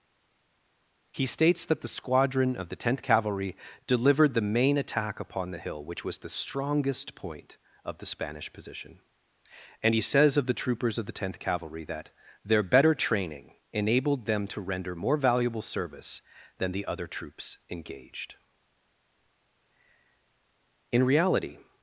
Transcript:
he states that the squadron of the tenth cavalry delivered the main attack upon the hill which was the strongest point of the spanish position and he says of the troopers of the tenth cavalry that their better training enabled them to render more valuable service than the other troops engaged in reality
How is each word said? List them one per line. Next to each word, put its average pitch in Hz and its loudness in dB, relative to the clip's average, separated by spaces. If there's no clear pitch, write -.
he 131 -2
states 165 2
that - 0
the 127 -6
squadron 131 2
of 92 -6
the - -6
tenth 127 0
cavalry 104 0
delivered 135 4
the 113 4
main 120 2
attack 110 -4
upon 92 -6
the 87 -8
hill 78 -8
which 82 -8
was 90 -4
the 82 -12
strongest 139 -2
point - -12
of 85 -8
the - -12
spanish 78 -8
position - -14
and 113 2
he 110 2
says 143 4
of 135 2
the 123 0
troopers 117 0
of 104 -4
the - -10
tenth 95 -6
cavalry 82 -4
that 78 -8
their 107 4
better 135 6
training 92 -2
enabled 120 2
them 104 0
to - -8
render 92 -4
more 107 0
valuable 120 0
service - -6
than 92 -2
the 98 -4
other 87 -6
troops - -8
engaged 69 -12
in 123 4
reality 127 2